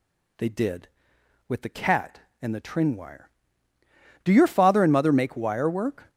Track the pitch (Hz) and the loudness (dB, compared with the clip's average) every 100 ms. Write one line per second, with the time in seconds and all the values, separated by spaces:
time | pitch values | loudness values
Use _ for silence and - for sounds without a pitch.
0 | _ _ _ _ 117 110 107 87 - _ | _ _ _ _ -8 -4 -4 -4 -16 _
1 | _ _ _ _ _ 123 113 - - 156 | _ _ _ _ _ -10 -10 -6 -2 -2
2 | 80 - _ _ 120 110 - 165 160 104 | -4 -20 _ _ -8 -8 -8 -2 -2 -4
3 | 76 69 _ _ _ _ _ _ _ _ | -12 -20 _ _ _ _ _ _ _ _
4 | _ _ - 208 349 - 185 202 175 139 | _ _ 2 4 4 4 4 4 2 2
5 | 156 135 127 120 113 110 156 180 240 - | 2 2 0 -6 -6 -2 -4 -4 -8 -10
6 | - | -20